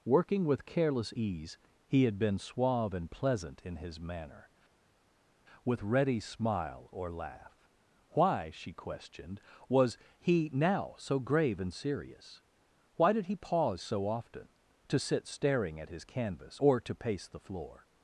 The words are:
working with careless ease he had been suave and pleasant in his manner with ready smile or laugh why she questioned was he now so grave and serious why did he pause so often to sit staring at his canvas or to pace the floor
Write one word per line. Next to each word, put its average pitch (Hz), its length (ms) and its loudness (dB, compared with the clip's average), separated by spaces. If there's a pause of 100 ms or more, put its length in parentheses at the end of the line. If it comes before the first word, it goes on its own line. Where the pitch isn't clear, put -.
working 175 400 4
with 143 200 2
careless 143 480 0
ease 92 460 -4 (280)
he 135 200 6
had 107 120 2
been 101 220 2
suave 123 540 0
and 85 180 -4
pleasant 101 540 -2
in 90 120 -6
his 80 220 -10
manner 82 500 -10 (1160)
with 120 180 0
ready 123 380 2
smile 82 720 -2
or 90 180 -4
laugh - 580 -12 (400)
why 135 420 2
she - 240 -14
questioned - 680 -12 (280)
was 127 280 6 (220)
he 165 340 2
now 143 460 0
so 139 200 -2
grave 131 400 2
and 92 140 -4
serious 87 720 -8 (520)
why 175 180 6
did 214 120 0
he 202 100 -4
pause 139 460 0
so 98 260 -2
often - 420 -6 (400)
to 143 100 2
sit - 280 0
staring 104 540 0
at 78 80 -10
his 82 160 -10
canvas 87 540 -6
or 135 220 6
to - 140 -6
pace 104 340 -4
the 90 100 -14
floor 73 480 -10 (160)